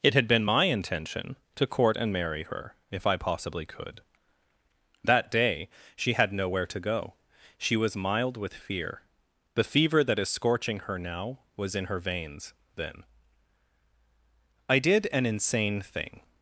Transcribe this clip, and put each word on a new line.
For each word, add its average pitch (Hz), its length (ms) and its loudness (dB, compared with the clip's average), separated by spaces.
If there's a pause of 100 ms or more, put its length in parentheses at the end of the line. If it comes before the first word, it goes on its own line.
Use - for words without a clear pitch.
It 156 100 6
had 127 140 4
been 113 180 4
my 117 220 4
intention 95 720 -4 (180)
to 139 120 0
court 113 300 2
and 110 180 -2
marry 80 300 -2
her - 320 -10 (160)
if 92 140 -8
I 95 120 4
possibly 85 480 -4
could. - 360 -14 (1000)
That 120 280 4
day 110 380 0 (260)
she 123 180 -2
had 104 180 2
nowhere 95 360 -2
to 98 120 -8
go; 107 360 -4 (420)
she - 180 -2
was 110 200 2
mild 113 420 -2
with 101 160 -6
fear; - 480 -8 (540)
the 113 80 4
fever 156 400 4
that 110 160 2
is 95 100 -2
scorching 117 500 0
her 95 200 -6
now 87 400 -6 (160)
was 98 180 -4
in 95 120 -2
her 95 140 -4
veins 87 540 -6 (220)
then. - 280 -8 (1700)
I 131 100 6
did 196 320 4
an 131 140 2
insane 107 560 0
thing. - 400 -10 (200)